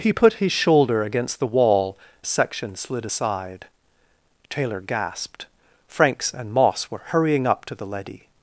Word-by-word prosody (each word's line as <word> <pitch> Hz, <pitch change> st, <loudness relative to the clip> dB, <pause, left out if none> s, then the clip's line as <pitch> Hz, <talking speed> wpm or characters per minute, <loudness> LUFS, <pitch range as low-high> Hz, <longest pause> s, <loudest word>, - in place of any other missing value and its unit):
He 220 Hz, -2 st, +3 dB
put 225 Hz, +1 st, +6 dB
his 200 Hz, -4 st, -1 dB
shoulder 140 Hz, -12 st, +4 dB
against 120 Hz, +4 st, -3 dB
the 135 Hz, -, 0 dB
wall 105 Hz, -6 st, +3 dB, 0.2 s
a -, -, -34 dB
section 95 Hz, -, -2 dB
slid 120 Hz, +3 st, -6 dB
aside. 95 Hz, -4 st, -4 dB, 0.8 s
Taylor 120 Hz, -9 st, -4 dB
gasped 95 Hz, -, -6 dB, 0.4 s
Franks -, -, +2 dB
and 120 Hz, -4 st, -10 dB
Moss 130 Hz, +3 st, +2 dB
were -, -, -9 dB
hurrying 155 Hz, -6 st, +2 dB
up -, -, 0 dB
to -, -, -9 dB
the 105 Hz, -, -11 dB
leady! 100 Hz, 0 st, -11 dB
120 Hz, 155 wpm, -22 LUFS, 100-145 Hz, 0.8 s, put